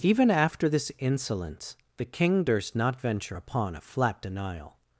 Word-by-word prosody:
Even 220 +6 +6
after 155 -2 +3
this 150 -2 0
insolence, 130 - -3 0.2
the - - -4
king 175 +7 +3
durst 110 - 0
not 125 +3 0
venture 105 -7 -4
upon 95 +1 -4
a 75 - -12
flat 120 - -1
denial. 95 -7 -8
125 Hz, 155 wpm, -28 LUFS, 95-150 Hz, 0.2 s, Even